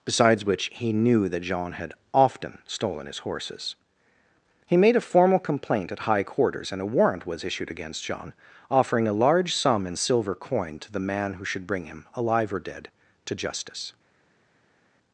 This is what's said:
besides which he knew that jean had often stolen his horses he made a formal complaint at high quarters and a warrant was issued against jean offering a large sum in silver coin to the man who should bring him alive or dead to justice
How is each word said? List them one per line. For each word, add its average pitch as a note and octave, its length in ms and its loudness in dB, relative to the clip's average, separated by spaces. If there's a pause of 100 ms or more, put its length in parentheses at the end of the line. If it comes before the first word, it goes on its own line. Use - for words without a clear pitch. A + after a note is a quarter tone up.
besides A2+ 420 4
which G2 280 -2
he A#2 200 -4
knew A2 360 4
that F2 140 -4
jean F2+ 300 -6
had E2 200 -10 (200)
often C3 520 2
stolen D#2+ 400 -6
his C#2+ 140 -12
horses - 560 -8 (920)
he F3 120 2
made G#3+ 180 6
a A3+ 60 2
formal F#3 380 6
complaint B2+ 520 -2
at G2+ 80 -8
high G#2 240 2
quarters - 480 0
and F#2+ 100 -4
a F#2+ 40 -2
warrant A2+ 420 2
was E2 160 -6
issued F#2 260 -6
against E2 340 -10
jean E2+ 300 -8 (380)
offering B2 360 4
a G#2 60 2
large D#3 400 4
sum A2 320 2
in F2 100 -6
silver G#2 380 0
coin E2+ 460 -4
to - 120 -16
the G#2 80 -4
man G2 340 -2
who F#2 120 -12
should F#2 220 -6
bring F#2 180 -2
him D#2 200 -16 (100)
alive A2+ 380 0
or F#2 60 -2
dead D2+ 300 -12 (360)
to G#2+ 100 -4
justice - 580 -8 (1200)